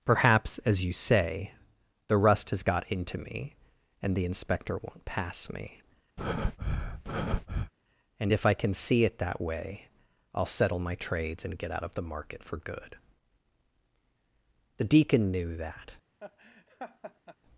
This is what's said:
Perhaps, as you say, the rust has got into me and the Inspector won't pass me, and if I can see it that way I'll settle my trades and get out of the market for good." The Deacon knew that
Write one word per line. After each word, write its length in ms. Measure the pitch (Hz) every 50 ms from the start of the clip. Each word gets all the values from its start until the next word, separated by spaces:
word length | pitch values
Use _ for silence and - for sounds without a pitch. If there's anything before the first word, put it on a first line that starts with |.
| _
Perhaps, 540 | - 117 - - 123 113 110 - - - -
as 240 | - 113 104 90 92
you 80 | 90
say, 600 | 90 - - - 120 101 85 82 85 87 95 - - _ _ _ _ _ _ _ _ _ _
the 100 | - 107
rust 320 | 101 98 107 101 - - -
has 140 | 107 95 -
got 240 | - 90 87 - -
into 280 | 98 92 90 - -
me 380 | - - - - - 131 143 _ _ _ _ _ _ _ _ _ _
and 140 | - 101 92
the 100 | 95 90
Inspector 480 | 87 92 - - - 92 87 - - 90 92
won't 240 | - - - - _
pass 460 | - - - 90 87 - - - -
me, 280 | - - - - - - _ _ _ _ _ _ _ - - - - - - - - - - - - - - - - - - - - - - - - - - - - - - - _ _ _ _ _ _ _ _ _
and 140 | _ 113 101
if 160 | 107 101 -
I 80 | 107 101
can 180 | - - 101
see 320 | 98 - - - 131 117 117
it 140 | 98 - -
that 220 | 90 90 - -
way 480 | 90 80 80 80 85 87 98 - - _ _ _ _ _ _ _ _ _ -
I'll 100 | - 92
settle 340 | - - - 107 95 - 90
my 140 | 87 87 90
trades 520 | - - - 92 82 80 80 80 - -
and 140 | 87 87 87
get 120 | - 85
out 120 | 85 82
of 120 | 85 85 -
the 80 | -
market 400 | 87 82 78 76 73 - - -
for 160 | - - - 76
good." 380 | _ - - - - - - - _ _ _ _ _ _ _ _ _ _ _ _ _ _ _ _ _ _ _ _ _ _ _ _ _ _ _ _ _ _ _ _ _ _ _ -
The 60 | 117
Deacon 460 | 104 147 156 147 - - 120 104 95
knew 260 | 92 92 85 82 82 82
that 340 | 80 82 - - - - - - _ _ _ _ 311 - _ _ - - - 220 _ _ - _ 254 - _ _ - 190 _ _ _ 170 175 _ _ _ -